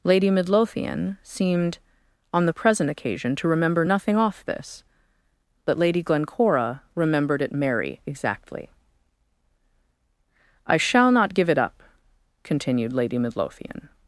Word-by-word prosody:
Lady 190 +2 +4
Midlothian 195 +1 0
seemed 175 -3 -1 0.6
on 175 0 +3
the 165 - +1
present 205 -5 +2
occasion 135 -3 -4
to 170 - -3
remember 165 +1 +2
nothing 195 +4 +1
off 220 -3 0
this, - - -9 0.8
but - - 0
Lady 170 +1 +2
Glencora 150 - 0
remembered 150 -3 +1
it 140 - -2
merry 125 - -2
exactly. 70 -1 -7 2.0
"I - - +4
shall 245 +9 +5
not 210 -6 +4
give 185 -3 +2
it 155 -4 +4
up," - - -2 0.6
continued 125 -5 -2
Lady 125 -1 -1
Midlothian. 120 -1 -6
165 Hz, 120 wpm, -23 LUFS, 140-190 Hz, 2.0 s, shall